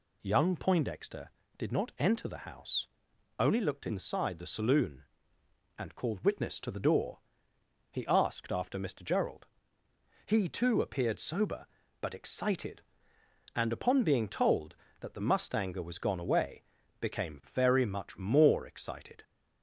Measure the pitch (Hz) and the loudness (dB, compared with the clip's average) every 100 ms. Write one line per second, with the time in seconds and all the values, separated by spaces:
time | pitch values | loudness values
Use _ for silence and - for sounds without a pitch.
0 | _ _ 98 107 175 180 - 180 113 78 | _ _ 2 2 4 2 2 2 0 -4
1 | - 76 71 _ _ - 110 123 247 - | -10 -10 -12 _ _ -8 -2 -2 -2 0
2 | 175 226 107 73 - 69 - - - _ | 0 0 -2 -8 -10 -12 -4 -4 -4 _
3 | _ _ _ - 120 226 185 139 - 98 | _ _ _ 0 2 4 0 -2 -4 -4
4 | - 196 135 82 87 - 110 147 95 67 | -2 -2 -2 -2 -6 -2 2 4 2 -4
5 | - _ _ _ _ _ _ - 87 - | -20 _ _ _ _ _ _ -10 -10 -4
6 | 123 101 139 - 98 - - 98 127 151 | -4 0 0 0 -4 -4 -6 0 2 2
7 | 65 - _ _ _ _ _ _ _ 131 | 0 -10 _ _ _ _ _ _ _ -8
8 | 117 180 113 - - 92 92 98 95 - | 2 2 2 -4 -4 -4 -2 -4 -6 -8
9 | 90 190 98 67 - _ _ _ _ _ | -2 -2 -2 -8 -20 _ _ _ _ _
10 | _ _ - 220 180 - 247 208 92 - | _ _ 0 2 2 0 2 2 0 0
11 | 120 - - 175 208 65 71 _ _ _ | 0 0 -2 0 -2 -2 -10 _ _ _
12 | 98 95 - - 202 185 - 82 _ _ | -6 -4 0 2 2 -2 -4 -10 _ _
13 | _ _ _ _ - - 117 113 - 277 | _ _ _ _ -6 -2 0 0 2 2
14 | 170 131 107 - 240 104 78 - - _ | 4 2 0 0 2 2 -2 -16 -20 _
15 | - - 107 185 - 113 95 90 85 87 | -10 -4 0 0 0 -2 -2 -4 -6 -4
16 | 117 90 87 151 69 67 _ _ _ _ | -2 -2 0 0 0 -8 _ _ _ _
17 | 110 - 85 73 - - 127 131 117 98 | -6 -4 -6 -8 -8 0 4 4 2 -2
18 | - - 95 135 151 90 65 - - 71 | -8 -6 2 6 6 6 -2 -10 -10 -10
19 | - - - _ _ _ | -14 -20 -20 _ _ _